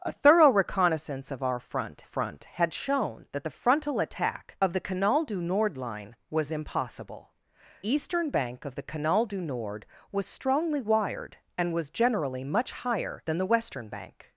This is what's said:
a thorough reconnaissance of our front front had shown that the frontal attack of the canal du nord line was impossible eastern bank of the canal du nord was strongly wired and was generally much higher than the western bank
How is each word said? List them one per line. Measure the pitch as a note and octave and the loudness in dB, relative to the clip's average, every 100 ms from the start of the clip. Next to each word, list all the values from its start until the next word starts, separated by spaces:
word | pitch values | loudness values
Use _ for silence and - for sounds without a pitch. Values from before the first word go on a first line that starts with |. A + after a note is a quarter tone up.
a | - | -6
thorough | - C#4+ E4+ D4+ | 4 6 10 8
reconnaissance | G3+ - F#3+ F3+ D#3+ - C3+ C3+ | 6 2 2 2 2 -2 -6 -6
of | B2+ | -2
our | C3 B2 | -2 -2
front | - C#3 A2+ - | -2 -4 -4 -8
front | - C3+ A2 D2 | -8 -4 -4 -6
had | - - E3+ | -14 -2 0
shown | - - C#4 E3 A2 - | 0 -2 0 0 -6 -8
that | C#3+ | -6
the | D#3 | -6
frontal | - A#3+ D4+ D4 B3 | -2 2 2 2 -2
attack | E3 - D3+ - - - | -2 0 -2 -2 -16 -2
of | F#3 | 0
the | F3 | 0
canal | - F#3 G3 C4+ | -2 0 2 2
du | D4 G3 | 0 -4
nord | E3+ G3 G#3+ C#3 | -2 0 0 -2
line | B2 G#2+ G#2 - _ | -6 -6 -10 -18 _
was | D#3 D3+ | -2 0
impossible | D#3 D3+ D#3+ B2 - G#2+ G#2+ - _ _ _ - - G#3 | -4 -2 -4 -2 -6 -8 -12 -16 _ _ _ -20 -10 0
eastern | C#4+ - F4 D#4+ | 0 2 0 0
bank | E3+ B2 B2+ | 0 -2 -4
of | C#3+ B2+ | -8 -8
the | |
canal | - D3 D3+ F#3+ | -8 -2 2 2
du | A3+ G3 | 2 -2
nord | E3 B2 G#2+ G#2 - - _ | -4 -4 -4 -6 -12 -20 _
was | G3 | -4
strongly | F#3+ - C4 C#4 E4 D4 | -4 -2 0 2 2 -2
wired | G#3 A3 F3 G2+ D#2 - _ - | 2 2 2 -4 -10 -14 _ -2
and | F3 | 0
was | E3 D3 | 0 -2
generally | - A#3+ A3 C#3+ C3 | 0 2 2 -2 -4
much | C3+ F3+ B3+ | -2 -2 -2
higher | - B3 G#3 F#2+ D2 | -6 -4 -2 -4 -6
than | - D#3+ | -4 -2
the | |
western | F#3 A3+ - C#3 A2 | 2 2 0 -6 -8
bank | G#2 F#2 _ - | -10 -12 _ -20